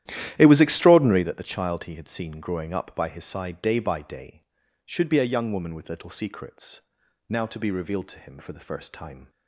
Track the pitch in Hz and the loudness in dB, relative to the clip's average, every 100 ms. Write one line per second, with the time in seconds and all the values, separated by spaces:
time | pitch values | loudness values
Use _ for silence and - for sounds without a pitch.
0 | - - - - 156 143 151 - 175 170 | -12 -12 -12 6 8 8 6 6 8 8
1 | 135 95 85 - - - 90 85 - 80 | 8 4 2 -6 -8 -4 -4 -4 -8 -12
2 | 78 - 82 78 87 85 80 90 - - | -8 -8 -8 -10 -6 -6 -4 -8 -6 -6
3 | 82 85 - 98 90 85 110 117 104 78 | -6 -6 -6 -6 -6 -4 -2 0 -2 -4
4 | 73 67 - - _ _ _ _ - - | -8 -14 -14 -20 _ _ _ _ -10 -4
5 | 165 151 127 123 117 101 85 80 - 82 | 0 2 2 0 -2 -4 -6 -10 -10 -12
6 | 85 - 104 - - - - - _ _ | -8 -6 -6 -8 -16 -10 -10 -10 _ _
7 | _ _ _ 113 110 107 107 92 87 98 | _ _ _ -4 -4 -4 -4 -4 -4 -6
8 | 92 - - 67 - 78 - 71 - - | -6 -14 -18 -18 -16 -16 -12 -10 -10 -12
9 | 80 67 65 _ | -16 -16 -20 _